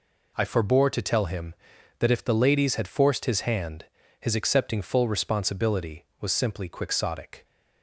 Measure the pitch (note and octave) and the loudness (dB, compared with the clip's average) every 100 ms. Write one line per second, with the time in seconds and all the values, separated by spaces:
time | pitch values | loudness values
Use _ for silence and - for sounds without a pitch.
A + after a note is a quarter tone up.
0 | _ _ _ - G2+ A#2+ G2+ C3 C#3 - | _ _ _ -4 0 0 4 4 4 0
1 | - A2+ F2+ F2 E2 - _ - _ _ | 0 0 0 -4 -6 -12 _ -20 _ _
2 | A#2 B2 - A2 C3 C#3+ C#3 - G2+ - | 0 2 2 4 4 4 0 -2 -4 2
3 | C#3 C3+ - G#2+ - G#2+ E2+ D#2 - _ | 2 4 -2 -2 -2 -2 -4 -8 -16 _
4 | _ _ A#2+ G#2+ - C#3 - G#2+ - B2+ | _ _ -2 -2 2 0 0 -4 0 0
5 | A#2+ G#2 - G#2+ F#2+ F#2+ A2+ G2+ E2+ D#2 | 2 -2 0 -2 -2 0 0 0 -4 -12
6 | _ _ G2+ - A#2 - F#2 - F2 - | _ _ -4 -2 -2 -4 -8 -6 -4 -2
7 | F2+ D#2+ - - _ _ _ _ | -2 -4 -10 -20 _ _ _ _